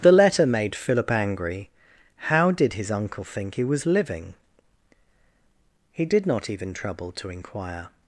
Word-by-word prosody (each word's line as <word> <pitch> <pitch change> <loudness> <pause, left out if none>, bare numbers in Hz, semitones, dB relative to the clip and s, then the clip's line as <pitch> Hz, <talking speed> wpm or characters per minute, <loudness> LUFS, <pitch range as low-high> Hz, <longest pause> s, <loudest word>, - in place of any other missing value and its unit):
The 175 - +10
letter 190 -2 +8
made 105 -5 0
Philip 120 -3 0
angry. 100 -4 -2 0.5
How 160 +3 +4
did 175 - +2
his 105 +1 -6
uncle 105 -1 -4
think 100 0 -8
he 125 +4 -1
was 140 +1 -1
living? 170 - 0 1.6
He 165 - -2
did 210 +5 +3
not 180 - -1
even 95 -3 -7
trouble 90 -2 -8
to 95 - -9
inquire. 90 -1 -10
105 Hz, 150 wpm, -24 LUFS, -, 1.6 s, The